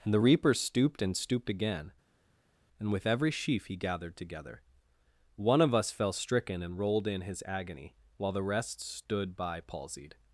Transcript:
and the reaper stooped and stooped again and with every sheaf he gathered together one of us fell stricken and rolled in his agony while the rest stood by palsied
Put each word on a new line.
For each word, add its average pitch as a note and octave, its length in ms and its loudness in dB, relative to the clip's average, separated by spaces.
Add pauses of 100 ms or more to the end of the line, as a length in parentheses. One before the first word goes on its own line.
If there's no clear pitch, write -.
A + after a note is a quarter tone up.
and G#2 100 2
the G#2+ 60 6
reaper B2+ 360 8
stooped - 480 2
and F#2+ 140 2
stooped - 340 -2
again G2 420 -4 (880)
and G#2+ 140 -2
with G2 140 -2
every C3 260 2
sheaf - 340 -2
he F#2+ 100 -8
gathered F2 400 -6
together E2 460 -12 (760)
one A#2+ 260 4
of C3+ 120 4
us A2 160 2
fell G2+ 220 -2
stricken G2+ 500 -2
and F2 160 -8
rolled G#2 300 0
in F#2+ 140 -4
his F2+ 240 -8
agony F2+ 500 -10 (220)
while G2 160 -2
the G2 80 -2
rest G2+ 400 -4
stood G2 560 -6
by E2+ 240 -6
palsied C#2+ 540 -12 (180)